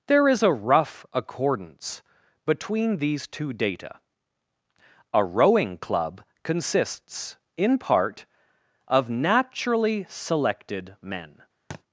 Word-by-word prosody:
There 285 0 +7
is 260 -4 +4
a 205 -4 +7
rough 135 +3 +2
accordance 130 - -3 0.4
between 215 +8 0
these 145 -1 -2
two 150 -3 -6
data. 105 -5 -4 1.1
A 105 - +5
rowing 110 - +4
club 85 +4 -3 0.2
consists 165 +1 -2 0.2
in 220 +10 +3
part - - +1 0.6
of 130 -2 +3
naturally 220 - +1
selected 100 - -3
men. 90 -5 -10
145 Hz, 95 wpm, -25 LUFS, -, 1.1 s, There